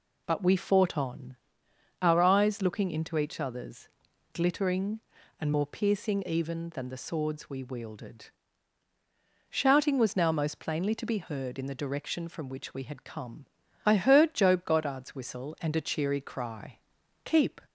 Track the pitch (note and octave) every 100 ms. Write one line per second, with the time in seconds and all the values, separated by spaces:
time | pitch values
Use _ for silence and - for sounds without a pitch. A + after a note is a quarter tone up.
0 | _ _ - E3 F#3 F#3+ - F#3+ F#3 -
1 | C3 B2 B2+ B2+ _ _ _ _ _ _
2 | F3+ E3+ F3+ G3 G#3 G3+ F#3 - F#3+ D#3
3 | D#3+ D#3+ D3 - C#3 B2 B2 A#2 - _
4 | _ _ _ - F3 - F#3 F#3 G3 A3
5 | _ _ _ _ D3 D3 C#3+ - G3+ G3+
6 | - G3+ F3+ E3 D#3+ E3 E3+ D3 B2+ B2+
7 | - D#3+ D3+ D3+ - C3+ B2+ B2 A2+ G#2+
8 | A2+ A2+ - _ _ _ _ _ _ _
9 | _ _ _ _ _ - C4+ C#4+ D4 C#4
10 | A3 - E3 D#3+ D3 - - D#3+ F#3+ A3
11 | G#3+ A3 - C#3+ C3 B2 C3+ C3 C#3 C#3+
12 | - - E3+ - C3+ C3 - C3+ B2 C#3
13 | - - B2 A#2+ - _ _ _ G#3 G#3
14 | G3+ C#4 D#4 - F#3+ F3+ - D#3+ D3+ C3+
15 | C3 C#3 A#2+ B2 C3+ E3 D#3+ D#3 - -
16 | C#3 C#3+ - - A#2+ A2+ - - _ _
17 | _ _ - D#4+ G#3+ - _